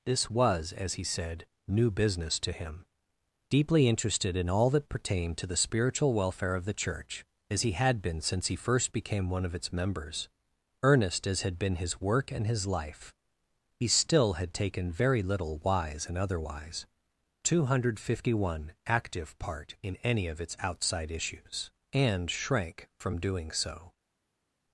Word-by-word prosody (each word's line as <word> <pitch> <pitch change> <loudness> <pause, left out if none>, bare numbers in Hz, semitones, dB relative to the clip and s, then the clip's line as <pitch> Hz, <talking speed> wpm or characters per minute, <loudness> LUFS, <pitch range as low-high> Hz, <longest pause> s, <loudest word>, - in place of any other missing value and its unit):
This 125 0 +2
was, 95 -8 +2
as 95 -2 -3
he 95 - -7
said, 85 -1 -3 0.2
new 115 +4 +3
business 90 -5 +1
to 90 - -1
him. 85 0 -10 0.6
Deeply 145 0 +6
interested 105 -5 +2
in 90 -1 0
all 115 +7 +5
that 150 +1 +1
pertained 90 -9 -3
to - - -4
the 90 -2 -6
spiritual 125 - +3
welfare 95 -2 0
of 90 0 -5
the 105 - -2
church - - -5 0.2
as 100 - +2
he 115 - +1
had 130 -5 +2
been 80 -3 -4
since 90 -1 +1
he 95 - -2
first 120 +5 +2
became 100 -4 -2
one 90 0 -2
of 90 0 -4
its 90 - -5
members, 90 +2 -3 0.6
earnest 125 -12 +5
as 95 -2 +1
had 90 -3 -3
been 95 -2 0
his 90 -1 -3
work 110 +9 +1
and 115 -3 -3
his 110 -3 0
life, 80 -6 -5 0.7
he 120 - +1
still 110 - +6
had 90 -1 -5
taken 95 -3 -2
very 125 +5 +3
little 90 -5 -3
WISE 85 -4 -1
AND 85 - -6
OTHERWISE. 80 -4 -5 0.6
Two 165 -2 +4
hundred 125 -4 +2
fifty 115 -2 0
one 80 -1 -5
active 100 -9 -1
part - - -9
in 95 -1 -6
any 115 -7 +2
of 80 +1 -7
its 85 - -7
outside 80 -1 -1
issues, 80 -1 -5 0.2
and 100 -11 +2
shrank - - -2
from 90 -3 -4
doing 90 -4 -3
so. - - -3
95 Hz, 165 wpm, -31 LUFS, 85-115 Hz, 0.7 s, Deeply